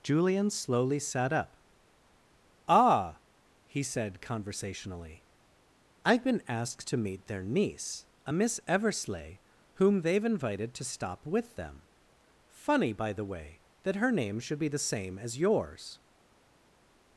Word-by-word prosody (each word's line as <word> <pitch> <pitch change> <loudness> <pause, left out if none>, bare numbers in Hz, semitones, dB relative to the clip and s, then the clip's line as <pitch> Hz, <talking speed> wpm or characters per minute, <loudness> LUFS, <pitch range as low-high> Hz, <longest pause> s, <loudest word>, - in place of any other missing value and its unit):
Julian 185 +7 +3
slowly 130 - +1
sat 135 -3 -1
up. - - -1 1.1
"Ah?" - - +6 0.4
he 140 - -3
said 120 -7 -4
conversationally. 95 -6 -8 0.8
"I've 230 +3 +6
been 250 -7 +2
asked 120 -1 -4
to - - -1
meet 95 -3 -4
their 100 -4 -6
niece, 95 - -2 0.2
a 135 - -5
Miss 225 +8 +2
Eversleigh, 160 - -1 0.4
whom 195 0 +5
they've 195 +7 +3
invited 120 - -2
to 135 -1 -5
stop 95 +1 -7
with 230 +8 -2
them. - - -12 0.6
Funny, 295 - +1
by 110 +1 -3
the 105 0 -5
way, 85 -4 -11 0.2
that 195 +1 0
her 250 +6 +3
name 110 - 0
should 145 +5 -5
be 155 -2 0
the 145 0 -1
same 95 -8 -3
as 120 +4 -7
yours." 200 +5 0
130 Hz, 135 wpm, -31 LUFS, -, 1.1 s, Ah